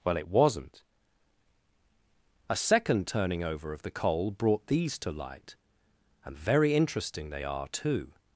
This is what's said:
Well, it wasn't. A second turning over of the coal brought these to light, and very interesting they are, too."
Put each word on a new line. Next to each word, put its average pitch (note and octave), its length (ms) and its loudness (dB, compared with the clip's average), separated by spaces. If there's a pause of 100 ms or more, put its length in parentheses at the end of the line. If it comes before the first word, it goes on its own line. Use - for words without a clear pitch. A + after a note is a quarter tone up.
Well, F2 140 2
it D#2 100 -4
wasn't. G2+ 540 2 (1700)
A - 60 0
second C#3+ 520 2
turning F2+ 360 -2
over D#2 280 -6
of D2+ 120 -10
the F2 80 -8
coal F#2 400 0
brought G#2+ 360 2
these D#3 320 -2
to - 120 -6
light, C#2+ 440 -12 (720)
and C#2 120 -12
very D3 380 2
interesting D3 540 0
they C#2+ 160 -6
are, C#2 300 -4
too." F2+ 400 -2 (240)